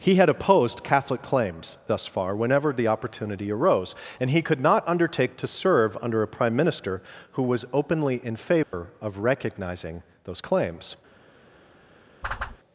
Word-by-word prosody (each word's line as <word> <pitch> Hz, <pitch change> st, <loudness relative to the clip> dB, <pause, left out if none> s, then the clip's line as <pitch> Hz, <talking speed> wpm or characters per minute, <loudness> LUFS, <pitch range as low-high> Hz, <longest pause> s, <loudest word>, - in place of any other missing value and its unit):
He 190 Hz, +1 st, +5 dB
had 185 Hz, -1 st, +7 dB
opposed 155 Hz, -12 st, +3 dB
Catholic 140 Hz, -3 st, +1 dB
claims 100 Hz, -, -2 dB
thus -, -, -2 dB
far 95 Hz, +1 st, -3 dB
whenever 140 Hz, +7 st, +2 dB
the 120 Hz, -3 st, 0 dB
opportunity 110 Hz, -2 st, -3 dB
arose, 105 Hz, -3 st, +2 dB, 0.3 s
and 125 Hz, +1 st, 0 dB
he 165 Hz, +3 st, +4 dB
could 155 Hz, -4 st, 0 dB
not 160 Hz, +2 st, +4 dB
undertake 170 Hz, -6 st, +1 dB
to -, -, -6 dB
serve 145 Hz, -, +2 dB
under 115 Hz, -2 st, 0 dB
a 105 Hz, -, 0 dB
Prime 115 Hz, +1 st, 0 dB
Minister 145 Hz, -, 0 dB, 0.3 s
who 130 Hz, -, -1 dB
was 125 Hz, 0 st, -1 dB
openly 145 Hz, -3 st, 0 dB
in 115 Hz, -1 st, -6 dB
favor 110 Hz, -, -1 dB
of 105 Hz, -2 st, -7 dB
recognizing 90 Hz, -8 st, -3 dB, 0.2 s
those -, -, -9 dB
claims. -, -, -2 dB
125 Hz, 145 wpm, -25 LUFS, 105-150 Hz, 0.3 s, had